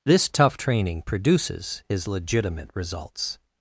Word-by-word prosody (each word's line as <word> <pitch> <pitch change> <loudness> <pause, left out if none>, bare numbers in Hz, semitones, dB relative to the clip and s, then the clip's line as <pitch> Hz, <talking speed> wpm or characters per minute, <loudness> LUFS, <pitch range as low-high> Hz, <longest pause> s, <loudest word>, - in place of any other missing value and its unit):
This 175 +6 +6
tough 145 -3 +5
training 95 -10 -1
produces 105 - +1
his 95 -1 -3
legitimate 95 -3 -2
results. 85 -4 -6
95 Hz, 115 wpm, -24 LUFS, 85-120 Hz, -, This